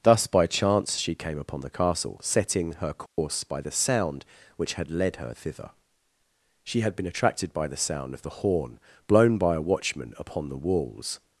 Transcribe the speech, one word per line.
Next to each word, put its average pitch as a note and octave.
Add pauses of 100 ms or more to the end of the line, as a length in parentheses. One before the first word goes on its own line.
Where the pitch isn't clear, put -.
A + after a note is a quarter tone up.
Thus, A#2
by F2
chance -
she -
came D#2+
upon D2
the C2+
castle, F2
setting F#2
her D#2
course -
by C#2+
the D2
sound F2 (320)
which -
had E2
led F2
her A#1
thither. - (920)
She -
had A2
been F2+
attracted -
by D#2
the C2+
sound C2+
of C2
the -
horn D#2 (280)
blown A2+
by F2
a D#2+
watchman C#2
upon D2+
the C2+
walls. C2+ (180)